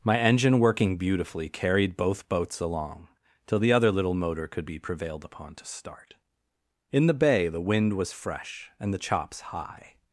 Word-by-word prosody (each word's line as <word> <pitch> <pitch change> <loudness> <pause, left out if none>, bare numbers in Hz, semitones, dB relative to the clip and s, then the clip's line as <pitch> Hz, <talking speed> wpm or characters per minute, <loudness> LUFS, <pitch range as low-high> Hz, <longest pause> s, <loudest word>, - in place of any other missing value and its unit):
My 110 -1 +3
engine 125 +3 +5
working 110 -5 +3
beautifully 90 -3 -3
carried 95 +2 0
both 95 +2 -2
boats 85 0 -3
along 80 -3 -6 0.4
till 110 - 0
the 115 +3 +4
other 120 -2 +6
little 95 -2 0
motor 85 -3 -3
could 85 - -8
be 80 -2 -10
prevailed 80 -3 -8
upon - - -16
to - - -18
start. - - -13 0.8
In 140 +4 +4
the 165 - +5
bay 145 - +4
the 85 +1 -6
wind 105 +3 +2
was 95 - -3
fresh - - -9
and 100 -1 -3
the - - -2
chops - - -4
high. - - -12
95 Hz, 180 wpm, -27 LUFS, 85-115 Hz, 0.8 s, other